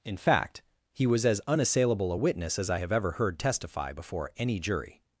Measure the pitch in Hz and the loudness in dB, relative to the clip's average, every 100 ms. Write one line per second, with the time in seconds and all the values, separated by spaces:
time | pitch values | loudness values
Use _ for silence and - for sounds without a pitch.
0 | - 98 - 113 - - _ _ _ - | -8 -2 4 4 2 -10 _ _ _ 0
1 | 127 117 120 101 - 156 123 131 123 107 | 2 4 4 2 0 0 2 2 2 2
2 | 92 87 156 85 82 - 95 90 87 110 | 0 2 0 0 -4 -4 -2 -2 0 0
3 | 95 - 107 85 139 120 - - 69 71 | 0 -2 -2 0 -4 -2 -6 -8 -8 -10
4 | - 90 73 - 123 101 85 90 53 - | -8 -6 -6 -4 -4 -2 -2 -4 -4 -18
5 | _ _ | _ _